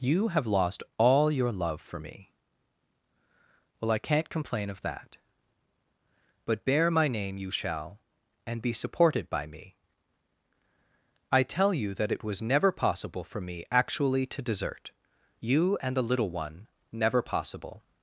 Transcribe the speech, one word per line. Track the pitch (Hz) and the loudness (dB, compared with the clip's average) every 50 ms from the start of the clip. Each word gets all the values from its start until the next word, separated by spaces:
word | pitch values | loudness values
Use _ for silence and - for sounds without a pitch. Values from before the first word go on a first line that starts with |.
| 123 | 2
'You | 123 156 185 220 214 | 2 2 2 2 2
have | 165 165 123 | 0 0 0
lost | 113 104 95 90 87 - - - _ _ | 2 2 4 4 2 0 -6 -12 _ _
all | - 117 123 131 139 151 151 | 4 6 6 8 6 4 4
your | 156 131 123 120 | 2 2 0 0
love | 107 92 87 82 78 76 | 0 0 -2 -2 -2 -4
for | - - - 82 | -8 -12 -10 -10
me. | 78 82 - - 98 _ _ _ _ _ _ _ _ _ _ _ _ _ _ _ _ _ _ _ _ _ _ _ _ _ _ _ _ _ _ _ | -10 -12 -14 -16 -20 _ _ _ _ _ _ _ _ _ _ _ _ _ _ _ _ _ _ _ _ _ _ _ _ _ _ _ _ _ _ _
Well, | - 113 | 0 0
I | 110 110 | 0 0
can't | - - 151 151 165 - | 2 0 0 0 0 -2
complain | - 160 147 - - 110 101 101 | -6 -6 -4 -2 -4 -4 -4 -6
of | 98 - | -8 -6
that. | - 82 69 - - _ - _ _ _ _ _ _ _ _ _ _ _ _ _ _ _ _ _ _ _ _ _ _ _ _ _ _ | -6 -6 -6 -6 -14 _ -20 _ _ _ _ _ _ _ _ _ _ _ _ _ _ _ _ _ _ _ _ _ _ _ _ _ _
But | - 113 107 _ | -2 -2 0 _
bear | 131 135 151 165 170 | 0 2 2 2 2
my | 170 160 156 143 | 4 2 2 2
name | 120 107 101 98 95 | 0 -2 -2 -4 -4
you | 98 95 95 | -4 -4 -4
shall, | 92 - - 90 82 78 78 78 95 - _ _ _ _ _ _ _ _ _ | -4 -4 -4 -4 -4 -4 -6 -8 -12 -18 _ _ _ _ _ _ _ _ _
and | - 117 117 | -8 -8 -4
be | 110 123 | -2 -2
supported | 110 - - - - - 175 165 - 117 92 _ | -2 -2 -4 -4 2 4 4 4 4 0 -2 _
by | - 76 73 | -4 -4 -4
me. | 76 76 80 - 92 _ _ _ _ _ _ _ _ _ _ _ _ _ _ _ _ _ _ _ _ _ _ _ _ _ _ _ _ _ _ _ _ - | -6 -12 -14 -16 -18 _ _ _ _ _ _ _ _ _ _ _ _ _ _ _ _ _ _ _ _ _ _ _ _ _ _ _ _ _ _ _ _ 4
I | 131 127 | 4 4
tell | - - 170 196 202 196 | 2 0 2 2 2 2
you | 143 107 98 98 | 0 -2 -2 0
that | - 107 104 110 | -2 0 0 0
it | - - | -2 -2
was | 107 101 - | -4 -4 -4
never | 110 113 131 147 180 196 | 0 0 2 4 4 2
possible | 180 - - 107 87 - - 87 - 92 85 | 2 2 0 0 0 0 -6 -6 -6 -8 -8
for | - - 110 | -6 -8 -8
me | 90 90 87 85 - _ - | -6 -6 -8 -8 -6 _ 2
actually | 123 127 - - - 143 135 131 135 131 | 2 2 2 -2 0 0 0 2 0 -2
to | - - - | -2 -6 -4
desert | 120 120 110 95 - 73 - - _ - _ _ _ _ _ _ _ _ _ _ | -2 -2 -2 -2 -2 -4 -6 -8 _ -20 _ _ _ _ _ _ _ _ _ _
you | - 113 131 151 170 185 196 - | -2 0 2 2 2 2 0 0
and | - 131 131 | -2 -2 0
the | 131 123 | 0 0
little | 113 123 127 110 90 | 2 2 0 0 0
one | 82 87 78 76 78 85 107 _ _ _ _ _ - | 0 -4 -6 -6 -8 -14 -18 _ _ _ _ _ -2
never | 113 110 110 117 123 | 2 2 4 4 2
possible. | - - - 85 78 - - - - 71 - 104 _ _ _ _ | 0 2 -2 -2 -2 -4 -8 -8 -10 -12 -12 -14 _ _ _ _